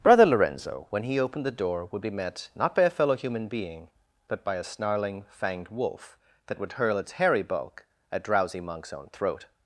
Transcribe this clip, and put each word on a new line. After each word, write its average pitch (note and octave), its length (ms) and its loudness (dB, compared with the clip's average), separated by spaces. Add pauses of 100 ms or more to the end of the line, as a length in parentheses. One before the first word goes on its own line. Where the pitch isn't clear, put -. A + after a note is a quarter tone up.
Brother A3+ 220 10
Lorenzo, D2+ 640 0
when G#2 140 -4
he C3+ 160 -2
opened C3 260 -4
the C3+ 60 -2
door, F2+ 400 -4
would G2+ 100 -8
be A2 80 -6
met G2 460 -8
not D3+ 180 0
by F#3+ 80 2
a F3 80 6
fellow D3 260 0
human A#2 320 -6
being, E2+ 420 -8 (380)
but - 160 -6
by G2 120 -2
a F2+ 80 -4
snarling G#2 680 -4
fanged F2+ 400 -6
wolf A2+ 480 -6 (300)
that G#2+ 100 -6
would F#2+ 160 -8
hurl A2+ 240 0
its F#2+ 160 -8
hairy D#3+ 300 2
bulk E2 420 -6 (260)
at F#2+ 120 -6
drowsy F#2+ 360 0
monk's E2 340 -12
own C#2+ 200 -14
throat. F2+ 320 -4 (200)